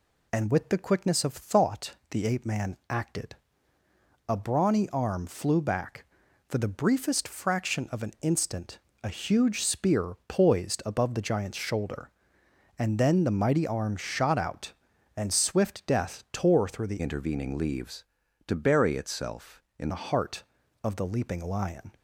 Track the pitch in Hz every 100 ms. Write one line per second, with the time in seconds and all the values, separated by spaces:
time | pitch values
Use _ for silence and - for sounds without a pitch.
0 | _ _ _ 113 107 117 - 190 - 190
1 | 185 156 143 - - 208 131 107 - -
2 | _ 110 107 123 113 107 101 92 _ 117
3 | - - - - _ _ _ _ _ _
4 | _ _ - 107 107 131 196 214 202 135
5 | 120 92 90 - 143 160 139 92 85 -
6 | _ _ _ _ _ 123 110 95 160 262
7 | 302 277 - - - 180 - - 127 110
8 | 110 - 156 165 - 90 87 - _ _
9 | 110 - - 214 247 202 - - 196 131
10 | 87 92 - - 185 98 90 - 110 104
11 | 123 117 104 107 98 - - 110 104 -
12 | - _ _ _ _ _ _ - 113 107
13 | 127 180 147 101 107 147 160 113 107 98
14 | - - 135 151 87 - - _ _ _
15 | _ - 101 - - 180 196 - - 127
16 | 87 - _ - 175 165 98 - 110 101
17 | 80 73 73 71 67 71 80 65 60 -
18 | _ _ _ _ - 82 104 151 98 67
19 | - - 62 57 - - _ - 78 85
20 | - 135 82 - _ _ _ _ 110 95
21 | 92 113 - 87 85 98 95 76 - _